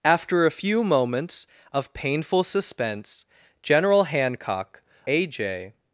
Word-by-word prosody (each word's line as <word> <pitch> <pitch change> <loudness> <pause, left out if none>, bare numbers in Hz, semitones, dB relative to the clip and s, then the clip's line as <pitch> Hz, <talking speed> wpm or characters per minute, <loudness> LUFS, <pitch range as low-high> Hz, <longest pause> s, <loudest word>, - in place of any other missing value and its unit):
After 165 +1 +4
a - - +2
few 210 +8 0
moments 130 - 0 0.3
of 140 -1 -3
painful 155 +6 0
suspense, 115 - -1 0.4
General 195 +7 +5
Hancock, 130 - -3 0.3
A 175 +5 +2
J 95 - -6
150 Hz, 110 wpm, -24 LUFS, 125-180 Hz, 0.4 s, General